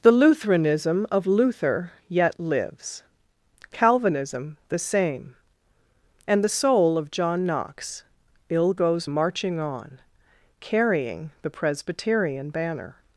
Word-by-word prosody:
The 230 - +11
Lutheranism 185 - +4
of 195 -1 0
Luther 195 -4 +1 0.2
yet 175 -2 +1
lives; 165 -1 -4 0.7
Calvinism 155 - +1
the 175 - -1
same; 170 -7 -2 0.9
and 205 -1 +3
the 210 - +3
soul 205 - +3
of 155 -3 -3
John 175 +1 -1
Knox 165 -4 -5 0.4
ill 170 +3 +2
goes 170 -4 0
marching 165 +4 -2
on, 140 -2 -8 0.6
carrying 160 - -1
the 155 - -5
Presbyterian 155 0 -2
banner. 160 -2 -6
170 Hz, 105 wpm, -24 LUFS, 155-200 Hz, 0.9 s, The